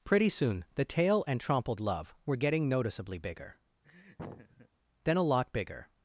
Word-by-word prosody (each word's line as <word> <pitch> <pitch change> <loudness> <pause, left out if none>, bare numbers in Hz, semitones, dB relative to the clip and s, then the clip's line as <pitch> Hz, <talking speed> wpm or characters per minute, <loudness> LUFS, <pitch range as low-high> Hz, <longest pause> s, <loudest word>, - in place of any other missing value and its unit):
Pretty 205 +1 +5
soon 110 - +1
the 140 - +1
tail 190 +7 +3
and 130 -3 -1
Trompled 120 -4 -1
Love 90 -6 -4
were 140 -3 0
getting 145 +2 +2
noticeably 115 -7 -2
bigger. 85 - -11 1.5
Then 160 - +3
a 185 - +4
lot 130 -6 +2
bigger. - - -6
135 Hz, 150 wpm, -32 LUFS, 110-160 Hz, 1.5 s, Pretty